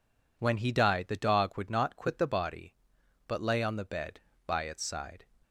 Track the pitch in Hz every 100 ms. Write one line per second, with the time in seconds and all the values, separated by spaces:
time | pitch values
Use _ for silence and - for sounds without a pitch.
0 | _ _ _ _ 117 110 123 120 110 92
1 | 92 104 110 104 98 - 98 113 135 -
2 | 131 - 160 95 85 82 87 _ _ _
3 | _ _ - 113 110 117 113 107 98 87
4 | 76 - _ _ - 82 80 78 - 78
5 | 69 80 - _ _